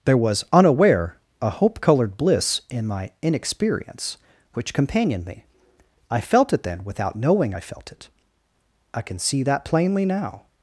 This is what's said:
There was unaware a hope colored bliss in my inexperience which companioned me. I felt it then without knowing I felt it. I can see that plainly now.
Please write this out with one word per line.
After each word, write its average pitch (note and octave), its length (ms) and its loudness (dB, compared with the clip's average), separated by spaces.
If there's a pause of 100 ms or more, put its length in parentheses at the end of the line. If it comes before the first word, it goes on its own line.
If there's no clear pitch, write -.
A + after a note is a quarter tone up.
There C3+ 120 4
was A2+ 340 0
unaware D3+ 640 4 (240)
a A#2 80 0
hope G#3+ 320 0
colored A#2+ 360 2
bliss - 520 0
in A2+ 180 -4
my G2 240 -6 (100)
inexperience - 960 -4 (360)
which - 200 -6
companioned C#3+ 520 0
me. - 200 -14 (640)
I A#2 120 0
felt C4+ 320 2
it - 100 -2
then F2 200 -8
without G2 320 -6
knowing C3 400 0
I F2+ 80 -8
felt - 320 -16
it. - 160 -20 (840)
I A#2 80 -4
can F2+ 160 -10
see C3+ 240 -2
that C#3 220 0
plainly F#3+ 400 0
now. F#3 380 -4 (200)